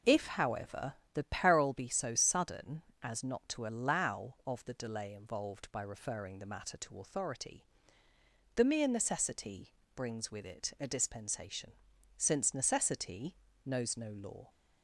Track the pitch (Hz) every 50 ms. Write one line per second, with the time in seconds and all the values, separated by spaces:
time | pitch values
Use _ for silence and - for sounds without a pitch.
0 | _ 233 285 311 - - - - 156 123 110 - - - - - - 139 - -
1 | _ _ _ 151 143 _ - - - 185 170 156 143 139 127 - 127 123 - -
2 | - 120 117 - - - - 180 175 - 92 - - 110 143 160 - - - _
3 | - 123 117 - - 131 131 - _ - - - 113 107 113 117 123 135 151 180
4 | 180 127 101 95 101 127 - _ _ 139 123 117 - - 120 - 120 113 110 107
5 | 104 101 104 101 104 - 113 104 101 101 98 - - - - 107 101 101 101 -
6 | - - 117 107 101 92 95 95 101 98 104 98 - - - - - - 104 95
7 | 98 - - 196 190 165 123 - - - - 110 _ _ _ _ _ - _ _
8 | _ _ _ _ _ _ _ _ _ _ _ - 240 269 311 311 294 269 240 220
9 | - - 185 - - - - - - 110 98 92 110 - _ _ _ _ _ -
10 | 127 120 113 113 110 - 110 104 98 95 92 - - - - _ 143 123 139 123
11 | - - - 113 107 104 - - - 101 - - - - - - - - - _
12 | - _ - - - - 160 143 - - - 135 127 - 262 277 - - - -
13 | - - 87 95 127 175 - - - _ _ _ _ 135 131 127 120 113 - 117
14 | 117 107 107 101 98 98 101 - - - _ _ _ _ _ _